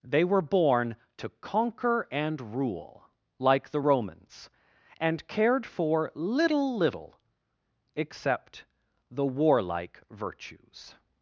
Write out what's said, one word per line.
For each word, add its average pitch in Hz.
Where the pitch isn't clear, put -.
They 143
were 185
born 131
to 107
conquer 233
and 139
rule, 110
like 135
the 147
Romans, 131
and 160
cared 233
for 156
little 269
little 117
except -
the 139
warlike 123
virtues. -